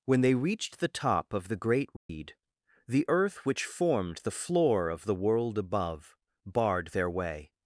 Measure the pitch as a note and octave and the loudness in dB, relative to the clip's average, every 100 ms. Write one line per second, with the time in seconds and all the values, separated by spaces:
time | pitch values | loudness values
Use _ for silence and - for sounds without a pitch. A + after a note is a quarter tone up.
0 | - C3 B2+ B2+ D3+ A3 - - C3 - | 4 4 6 4 0 -2 -6 -4 -6 -2
1 | C3+ F2+ - G#2 F2+ G#2 A2+ B2+ C#3 - | 0 0 0 -6 -4 -4 2 0 0 -12
2 | - D#2+ D2+ - _ _ _ _ - C3 | -12 -12 -12 -16 _ _ _ _ 0 0
3 | - E3+ G3 - C3+ C3 - - F3 B2 | 2 0 0 -2 -4 -2 -6 -2 2 2
4 | F2+ E2 A2+ - - F3 D#3 G#2 E2+ E2 | 0 -6 -8 -8 -2 2 4 4 0 -2
5 | G#2 F#2 G2+ A2+ A#2+ G#2 F#2 G#2 E2+ D#2 | -4 0 2 2 0 -4 -2 -2 -2 -6
6 | - _ _ _ G2+ A#2 A2 F#2 E2 G2 | -14 _ _ _ -4 0 2 0 -2 -2
7 | F2 F2 F2 D2+ D2+ _ | 0 -2 -4 -6 -14 _